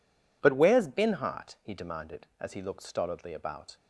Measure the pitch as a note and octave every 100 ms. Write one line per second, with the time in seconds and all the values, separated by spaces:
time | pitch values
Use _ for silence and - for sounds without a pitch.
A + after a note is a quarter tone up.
0 | _ _ _ _ D3 C3 E3 B3 E3 B2
1 | A3 E3+ A2+ - - - - F#2+ F2 D#2+
2 | D#2 E2 - _ G2 G2+ F#2+ F2+ - -
3 | F2 E2+ F2 D#2 D#2 D2+ D2 -